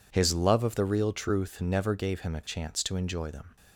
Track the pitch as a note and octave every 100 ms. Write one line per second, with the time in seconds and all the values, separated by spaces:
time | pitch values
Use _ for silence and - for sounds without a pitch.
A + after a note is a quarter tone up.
0 | _ F#2+ E2+ E2+ F2+ A2+ A#2 A2 G2 G#2
1 | G#2+ G2+ - G2+ F#2 - F2+ F#2+ G#2 G2+
2 | F#2+ F#2 F#2 D#2+ - - D#2+ - - F#2
3 | F2+ F2 D#2+ C#2+ - - -